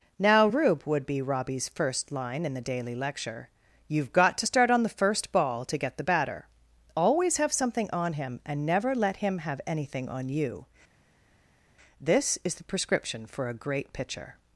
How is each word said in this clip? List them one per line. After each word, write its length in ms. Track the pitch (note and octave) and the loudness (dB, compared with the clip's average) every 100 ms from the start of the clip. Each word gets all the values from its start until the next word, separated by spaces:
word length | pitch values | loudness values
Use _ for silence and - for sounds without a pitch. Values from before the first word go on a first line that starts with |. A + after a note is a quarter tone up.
| _ _ | _ _
"Now 300 | G3 A3 | 6 8
'Rube,'" 420 | G#3+ B3+ D4+ D#3 - | 6 6 4 2 0
would 180 | D3 | -2
be 160 | C3+ C#3 | 0 -4
"Robbie's" 460 | C3+ C3+ C3 C3 - | -2 -2 -2 -4 -6
first 460 | - D3 B2 - | -2 -2 -2 -6
line 320 | C#3 B2 C3+ | -6 -6 -4
in 80 | E3+ | -4
the 80 | C3 | -4
daily 340 | B2 B2+ A#2+ | -4 -4 -4
lecture, 540 | A#2+ C#3 C#3 B2 A2+ B2 _ _ _ _ | -6 -6 -6 -10 -10 -16 _ _ _ _
"you've 240 | D3+ C3+ | -2 2
got 240 | F3+ F3+ - | 4 4 2
to 100 | A3 | 0
start 240 | C4 A#3+ | 4 6
on 120 | A#3+ | 4
the 140 | A3+ - | 2 2
first 360 | G3 A3 - | 2 2 0
ball 320 | F#3+ C#3+ A#2 | 2 2 -2
to 120 | B2+ D3 | -4 -2
get 200 | C3+ - | -2 -4
the 80 | |
batter. 420 | D3 E3+ C3+ F#2+ - _ _ _ _ | 0 0 0 -6 -14 _ _ _ _
Always 400 | - F3+ D#4 F4+ | 2 4 4 2
have 160 | - D4 | 0 0
something 380 | - B3 A#3 G#3 | 0 -2 -2 -2
on 220 | F3 E3+ | -2 -2
him 260 | D3 C3 B2 | -2 -6 -8
and 200 | - D3 | -6 -4
never 300 | D3 F#3 B3 | 2 2 2
let 220 | C4 G3 F#3+ | 0 0 0
him 220 | G#3 F#3 | -4 -2
have 200 | D#3 C#3 - | -4 -6 -4
anything 400 | D#3 C#3 C3+ B2+ | -4 -4 -6 -6
on 220 | C3 C3 | -6 -4
you. 380 | C#3+ C#3 G#2 - _ _ _ _ _ _ _ _ _ _ _ - _ | -2 -2 -4 -16 _ _ _ _ _ _ _ _ _ _ _ -20 _
This 400 | C3+ A3+ - - | 2 2 2 -4
is 120 | F3 - | -4 -8
the 100 | - | -6
prescription 600 | F#3+ - G3 - A2+ A2+ | -6 0 -2 -2 -10 -10
for 220 | - B2 | -6 -6
a 60 | |
great 400 | A#2 C#3+ C#3 - | -4 -4 -6 -6
pitcher." 420 | - B2+ - - - _ | -10 -8 -10 -14 -20 _